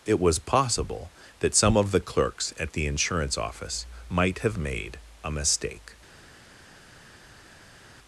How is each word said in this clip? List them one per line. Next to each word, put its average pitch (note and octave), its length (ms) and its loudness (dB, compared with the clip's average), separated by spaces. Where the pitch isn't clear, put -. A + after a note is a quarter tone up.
It G#2+ 140 4
was E2+ 200 4
possible A#2 720 0
that - 160 0
some G#2+ 220 6
of G2+ 140 4
the F#2 100 4
clerks - 560 -2
at D#2 160 -6
the D2+ 140 -2
Insurance D2 500 -2
Office - 480 -8
might F2+ 300 2
have A2+ 180 -2
made B1 420 -6
a D#2+ 80 -6
mistake. - 640 -4